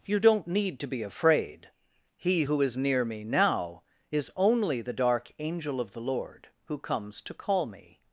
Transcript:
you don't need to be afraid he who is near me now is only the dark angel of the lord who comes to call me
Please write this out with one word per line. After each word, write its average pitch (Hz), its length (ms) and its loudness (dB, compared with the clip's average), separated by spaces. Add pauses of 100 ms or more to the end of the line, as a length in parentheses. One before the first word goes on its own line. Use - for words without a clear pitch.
you 202 140 0
don't 214 280 6
need 180 320 -2
to 139 80 -4
be 123 160 -4
afraid 101 640 2 (480)
he 175 260 2
who 143 200 2
is 127 160 2
near 135 280 0
me 110 180 -6
now 113 600 0 (280)
is 151 260 -2
only 190 440 2
the 117 120 -6
dark 123 460 0
angel 151 420 -4
of 107 120 -6
the 117 80 -8
lord 120 480 -6 (160)
who 147 120 -4
comes 107 440 -4
to - 120 -12
call 190 320 0
me 92 340 -16 (140)